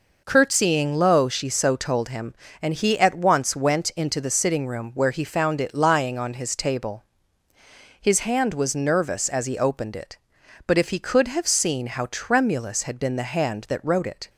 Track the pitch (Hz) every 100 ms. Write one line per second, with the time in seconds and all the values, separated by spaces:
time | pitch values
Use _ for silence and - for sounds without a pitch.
0 | _ _ - 269 269 - 185 156 147 147
1 | 180 165 131 - 135 - 139 131 - 123
2 | 117 123 113 - - - 156 160 214 214
3 | 190 165 180 156 135 143 143 151 - -
4 | 156 156 135 - 185 160 131 120 117 127
5 | 135 127 147 170 156 151 127 139 160 156
6 | 127 123 123 120 123 - 143 131 113 104
7 | _ _ _ _ _ _ - - - _
8 | 208 190 220 247 254 147 139 143 143 175
9 | 156 - - 131 123 123 131 139 110 104
10 | - - _ _ _ - - 170 170 185
11 | - 247 247 294 339 - 175 135 120 120
12 | 123 - - 247 254 139 113 - - 123
13 | 131 127 120 160 139 107 - 135 147 180
14 | 123 - -